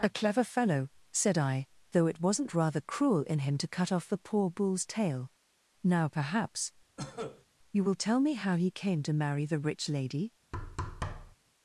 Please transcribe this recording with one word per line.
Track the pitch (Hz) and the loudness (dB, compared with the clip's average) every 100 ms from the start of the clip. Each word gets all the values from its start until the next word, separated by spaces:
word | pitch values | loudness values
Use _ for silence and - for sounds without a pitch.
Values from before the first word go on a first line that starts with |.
"A | 208 | 2
clever | - 214 208 | 2 2 2
fellow," | 220 - 233 139 135 - - | 0 2 2 2 0 -10 -8
said | - 214 165 | 0 2 4
I; | 139 131 135 - - | 2 0 -4 -16 0
"though | 180 165 | 2 2
it | - | 2
wasn't | 175 208 269 | 0 0 0
rather | 170 160 147 | 0 2 0
cruel | - - 285 180 | -6 0 2 2
in | - 151 | 2 0
him | 139 143 | 0 -2
to | - | -2
cut | - 180 | -2 0
off | 180 - | 0 -2
the | 196 | -6
poor | - 214 190 | -2 0 0
bull's | 170 196 185 | 0 0 0
tail. | - - 196 131 127 _ _ _ _ _ | -4 -2 -2 -2 -8 _ _ _ _ _
Now, | 180 175 156 | 2 2 2
perhaps, | 160 139 214 - - - - _ - - - 220 - _ _ - | -2 -2 -2 -2 -6 -8 -10 _ -14 -12 -8 -10 -12 _ _ -4
you | 202 | 0
will | 196 185 | 2 0
tell | 202 247 | 0 2
me | 285 | 2
how | 247 196 | 0 0
he | 175 185 | 2 0
came | - 202 170 | 0 -2 0
to | 143 | 0
marry | 151 147 143 | 0 0 -2
the | 147 160 | -2 0
rich | 151 135 - | -2 -4 -4
lady?" | 147 127 139 214 _ _ - - - - - - - - - _ _ | -2 -2 -4 -6 _ _ -10 -8 -8 -8 -6 -8 -8 -16 -20 _ _